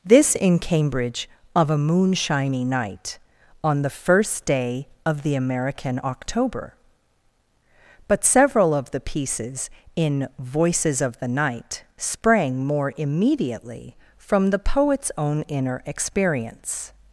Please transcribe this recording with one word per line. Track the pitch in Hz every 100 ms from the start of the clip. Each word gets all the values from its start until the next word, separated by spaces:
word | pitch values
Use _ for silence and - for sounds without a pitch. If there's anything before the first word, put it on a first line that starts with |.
This | 180 254 302
in | - 190 170
Cambridge, | - 160 147 131 120 - - _ _
of | 175 147
a | 151
moonshiny | 151 175 190 185 - 143 139 131
night, | 127 131 107 92 - - _ _ _ -
on | 156 143
the | 139
first | - - 185 220 -
day | - 135 123 123 143 _
of | 160 147
the | 147
American | 139 127 127 127 - 139 127
October. | 135 127 - 233 254 - - _ _ _ _ _ _ _ _ _ _ _ - - -
But | 202
several | - 247 277 226 170
of | 147 123
the | 135
pieces | - 156 135 - 117 135 - - - -
in | 156 139 131 -
Voices | 127 147 170 165 160 131
of | 135 117
the | 127
Night | 127 147 120 - - _ -
sprang | - - 226 226 143 127
more | 135 147 139 -
immediately | 147 151 226 311 143 113 113 117 123 - _ _
from | - 202 196
the | 196
poet's | - 277 285 277 - -
own | 147 151 -
inner | 143 131 127
experience. | - - - 202 190 139 113 - - - - _ _